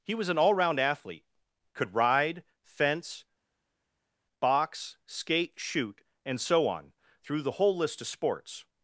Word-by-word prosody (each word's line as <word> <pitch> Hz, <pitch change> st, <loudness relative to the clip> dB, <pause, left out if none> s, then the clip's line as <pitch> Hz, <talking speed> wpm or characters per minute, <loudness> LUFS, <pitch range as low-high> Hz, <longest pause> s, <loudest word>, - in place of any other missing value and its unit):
He 210 Hz, -, -3 dB
was 215 Hz, -4 st, -3 dB
an 175 Hz, -, +1 dB
all 200 Hz, +7 st, +7 dB
round 175 Hz, -7 st, +2 dB
athlete 135 Hz, -, -1 dB, 0.5 s
could -, -, -4 dB
ride, 145 Hz, +9 st, +3 dB, 0.2 s
fence, 150 Hz, +3 st, -2 dB, 1.1 s
box, -, -, +1 dB
skate, 165 Hz, +1 st, -1 dB
shoot, 105 Hz, -4 st, -4 dB, 0.2 s
and 130 Hz, -2 st, -4 dB
so 165 Hz, +6 st, +3 dB
on, 70 Hz, -4 st, -6 dB, 0.3 s
through 150 Hz, +1 st, -3 dB
the 140 Hz, -, -2 dB
whole 200 Hz, 0 st, +3 dB
list 155 Hz, -3 st, -3 dB
of -, -, -6 dB
sports. -, -, -5 dB
155 Hz, 145 wpm, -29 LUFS, 135-175 Hz, 1.1 s, all